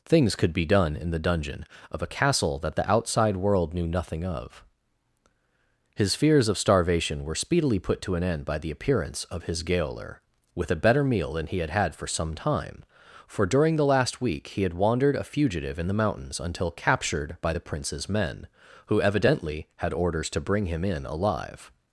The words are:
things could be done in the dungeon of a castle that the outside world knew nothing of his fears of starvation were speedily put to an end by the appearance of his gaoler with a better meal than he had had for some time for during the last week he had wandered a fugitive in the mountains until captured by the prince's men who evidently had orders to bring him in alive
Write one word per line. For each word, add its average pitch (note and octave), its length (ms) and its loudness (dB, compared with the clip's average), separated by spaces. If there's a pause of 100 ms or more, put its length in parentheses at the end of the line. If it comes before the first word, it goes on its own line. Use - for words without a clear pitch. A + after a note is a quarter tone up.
things C#3+ 300 6
could F2 180 2
be F2 120 2
done E2 300 4
in E2+ 160 -4
the E2 80 0
dungeon D#2+ 460 -2 (260)
of F#2 100 -6
a F2 60 -4
castle G#2 520 0
that D#2 160 -4
the E2 140 0
outside A2 480 2
world F#2 360 2
knew F2 140 -2
nothing E2 380 -4
of D2 380 -8 (1300)
his G2+ 200 2
fears D3 320 4
of G2+ 100 0
starvation E2+ 680 2
were D#2 120 -6
speedily D3+ 420 0
put - 240 -2
to F#2 140 -2
an E2+ 80 0
end E2+ 220 -2
by D2 120 -2
the D#2 140 -6
appearance E2 540 -2
of F2 180 -10
his E2 200 -4
gaoler D2+ 580 -4 (320)
with - 180 -4
a F2 40 2
better A#2+ 280 4
meal G2 300 0
than D#2 140 -4
he F#2 120 -4
had D#2+ 100 -4
had F2 260 0
for E2 120 -10
some D#2+ 280 -4
time - 480 -4 (420)
for - 200 -2
during D3+ 320 2
the D3+ 80 2
last C3+ 340 2
week F2+ 280 -2
he - 160 -4
had F2+ 100 0
wandered A#2+ 420 2
a - 80 -4
fugitive E2+ 560 -2
in E2+ 80 -2
the G2 60 0
mountains G2+ 480 -2
until E2+ 300 -2
captured F2 680 -2
by E2 140 0
the B2+ 80 -2
prince's D2+ 500 -6
men E2 380 -2 (400)
who G#2 140 2
evidently F#2 680 2 (100)
had E2+ 160 -2
orders D#2+ 340 0
to - 140 -4
bring G2 240 0
him E2+ 180 -2
in E2 220 -2
alive C#2+ 680 -4 (220)